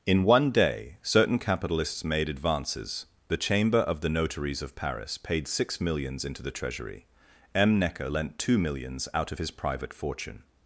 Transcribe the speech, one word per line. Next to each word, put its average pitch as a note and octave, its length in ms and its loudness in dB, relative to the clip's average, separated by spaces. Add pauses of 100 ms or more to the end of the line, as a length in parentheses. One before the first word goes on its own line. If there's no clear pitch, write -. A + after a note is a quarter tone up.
in F#2+ 160 6
one B2 260 6
day, C#2+ 540 2
certain - 340 4
capitalists E2 640 -2
made D#2 240 0
advances, C#2+ 760 -4 (220)
the E2 100 -2
chamber A2 420 2
of E2 220 0
the E2 80 0
notaries D2 540 -2
of C2+ 120 -12
Paris A#1+ 440 -6
paid D#2+ 280 -2
six - 320 -4
millions C#2+ 460 -2
into C#2 160 -8
the C2 80 -6
treasury, A#1+ 560 -8 (480)
M. G#2 240 6
Necker E2 320 0
lent D#2 320 -2
two B2 200 2
millions C#2+ 540 -4
out D#2 200 -2
of D#2 80 -8
his E2 120 -4
private - 440 -6
fortune. C2 480 -8 (220)